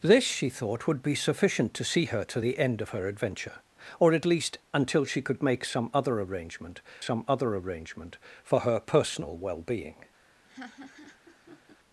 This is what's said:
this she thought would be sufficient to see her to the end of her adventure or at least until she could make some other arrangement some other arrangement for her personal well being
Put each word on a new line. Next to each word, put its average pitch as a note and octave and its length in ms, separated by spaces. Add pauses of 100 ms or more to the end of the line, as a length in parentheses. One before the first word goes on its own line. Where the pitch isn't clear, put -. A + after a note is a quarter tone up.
this A3+ 220
she - 260
thought A#2 380
would C#3+ 160
be D3 100
sufficient C#3+ 640
to - 80
see E3+ 220
her A2 200
to - 160
the A#2+ 180
end B2+ 220
of G#2+ 100
her F#2+ 160
adventure G#2 540 (400)
or E3 140
at D#3+ 100
least E3+ 340 (160)
until C#3+ 300
she B2+ 180
could B2+ 200
make B2+ 240
some A#2+ 280
other C3 280
arrangement F2 600 (180)
some A2+ 280
other B2+ 280
arrangement E2+ 600 (240)
for C3 200
her A#2 180
personal - 580
well F2 240
being E2 440 (1900)